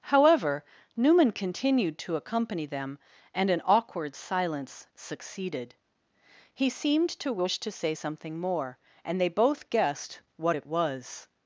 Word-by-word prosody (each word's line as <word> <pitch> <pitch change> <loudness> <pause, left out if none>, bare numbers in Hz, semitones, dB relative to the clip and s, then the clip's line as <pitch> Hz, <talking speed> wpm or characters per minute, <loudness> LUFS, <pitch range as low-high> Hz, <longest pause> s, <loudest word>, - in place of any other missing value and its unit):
However, 280 - +6 0.3
Newman 290 +2 +6
continued 195 - 0
to 170 - -4
accompany 215 -1 -3
them 140 -1 -7 0.3
and 190 +1 +1
an 175 -2 +2
awkward 185 -8 +2
silence 165 -8 -4
succeeded. 145 -11 -8 0.8
He 270 -1 +1
seemed 300 +6 +1
to 280 - -2
wish 180 -4 0
to 215 - -5
say 160 -5 -3
something 155 +1 -8
more, 155 -8 -3 0.3
and 170 +2 -3
they 180 -1 +3
both 240 - +2
guessed 145 -12 -1 0.2
what 165 0 0
it 145 - -5
was. 150 -5 -3
180 Hz, 135 wpm, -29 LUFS, 150-230 Hz, 0.8 s, However